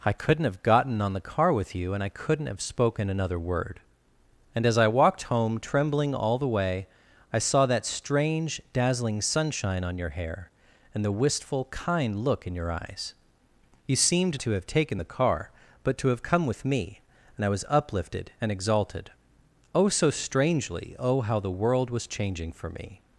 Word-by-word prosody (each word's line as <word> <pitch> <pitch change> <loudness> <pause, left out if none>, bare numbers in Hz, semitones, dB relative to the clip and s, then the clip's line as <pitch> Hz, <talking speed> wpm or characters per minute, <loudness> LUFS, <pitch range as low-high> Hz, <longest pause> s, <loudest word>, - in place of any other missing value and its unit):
I 105 - +2
couldn't 155 +7 +2
have 95 -8 -3
gotten 115 +1 +5
on 100 -1 -1
the 95 - -5
car - - +3
with - - -3
you 90 +1 -4
and 100 0 -3
I 100 - -3
couldn't 155 +6 -2
have 100 - -7
spoken 115 -4 0
another 95 -2 -2
word. 85 0 -4 0.7
"And 115 +1 0
as 115 -1 +5
I 115 -1 +7
walked 140 - +5
home, 115 -2 0
trembling 145 +2 +1
all 115 0 +1
the 140 - -1
way, 95 -4 -1 0.4
I 115 - +1
saw 135 +5 +5
that 120 -4 +1
strange, 155 +1 -1
dazzling 125 -4 0
sunshine 105 -9 0
on 90 0 -5
your 85 -1 -4
hair, 85 +2 -8 0.5
and 105 0 -2
the 105 - +1
wistful, 135 +3 0
kind 130 - -2
look 130 -10 -1
in 90 - -6
your 85 -1 -4
eyes 80 - -7 0.7
you 135 - +1
seemed 175 -1 +4
to 115 -3 -2
have 95 -3 -2
taken 150 -5 0
the 85 - -6
car - - 0 0.3
but 130 -1 0
to 135 - -1
have 125 -2 +1
come 175 -3 +2
with 115 - -5
me 135 -3 -2 0.3
and 105 - -3
I - - +2
was 100 -2 -1
uplifted 145 -11 -1
and 115 -2 -1
exalted 105 +1 -1 0.6
oh, 185 +5 +5
so 170 -6 +4
strangely 140 +2 -1
oh, 125 +1 +2
how 110 -2 0
the 95 -1 -4
world 120 +6 +1
was 120 -2 -4
changing 90 -5 -5
for - - -10
me! - - -14
115 Hz, 185 wpm, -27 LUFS, 100-140 Hz, 0.7 s, I